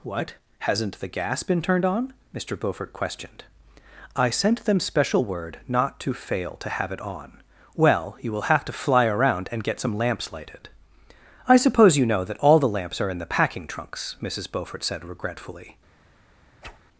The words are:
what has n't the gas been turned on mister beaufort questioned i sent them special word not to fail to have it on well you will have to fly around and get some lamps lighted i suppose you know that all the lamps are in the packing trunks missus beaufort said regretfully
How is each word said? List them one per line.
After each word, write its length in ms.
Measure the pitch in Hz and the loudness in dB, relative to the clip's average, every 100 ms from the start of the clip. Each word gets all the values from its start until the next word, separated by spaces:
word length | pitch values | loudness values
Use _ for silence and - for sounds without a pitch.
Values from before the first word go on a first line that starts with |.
what 300 | 127 101 165 - _ _ | -6 -6 -6 -10 _ _
has 220 | - 104 | -2 -2
n't 160 | 107 - | -2 -6
the 80 | 92 | -8
gas 360 | - 90 127 | -4 -4 -4
been 180 | - 175 | 0 -2
turned 240 | 160 185 | 2 2
on 300 | 185 202 262 - _ | 2 0 -4 -10 _
mister 220 | - - | -12 -8
beaufort 360 | 98 104 - 90 | -4 -4 -4 -10
questioned 520 | - 92 - - - - _ - - - - - | -6 -6 -6 -14 -18 -20 _ -20 -20 -20 -20 -8
i 160 | - 123 | 0 0
sent 340 | - 208 233 | 2 0 2
them 160 | - 196 | 2 0
special 460 | - 156 135 185 110 | 2 0 2 0 0
word 340 | 90 82 - - | -4 -6 -12 -2
not 320 | 123 131 - | 0 0 -4
to 140 | - | -6
fail 420 | 123 - 101 85 - | -6 -4 -4 -4 -8
to 100 | 107 | -8
have 200 | - 95 | -4 -4
it 100 | 95 | -4
on 400 | 104 90 71 - _ _ - - | -8 -10 -12 -20 _ _ -14 4
well 400 | 156 95 82 - | 4 4 0 -8
you 100 | 120 | -4
will 160 | 107 - | -4 2
have 160 | 156 | 2
to 180 | - - | 2 -6
fly 220 | - 127 | 2 4
around 460 | 117 104 131 92 92 | 4 4 2 2 -4
and 100 | 113 | -4
get 160 | 113 - | -4 -4
some 200 | 120 104 | -4 -2
lamps 340 | 120 107 - | -2 -2 -6
lighted 380 | 80 76 - - - _ _ - - - - - | -12 -14 -18 -20 -20 _ _ -20 -20 -20 -14 6
i 80 | 254 | 6
suppose 400 | 254 214 208 143 | 6 8 8 8
you 80 | 117 | 2
know 180 | 101 | 2
that 160 | 92 - | -2 2
all 200 | 143 160 | 6 6
the 140 | 135 | 4
lamps 280 | 101 87 - | 0 -6 -4
are 80 | 101 | -2
in 80 | 90 | -2
the 80 | 85 | -4
packing 420 | - 160 - 80 | 0 0 -2 -10
trunks 480 | - - - - - | -12 -12 -12 -12 -8
missus 260 | 98 - 90 | -8 -6 -6
beaufort 360 | 95 85 90 - | -8 -8 -8 -6
said 180 | 85 | -6
regretfully 720 | 85 87 90 82 - 87 92 - _ _ _ _ _ _ _ _ - - _ | -10 -8 -8 -8 -14 -16 -18 -20 _ _ _ _ _ _ _ _ -20 -20 _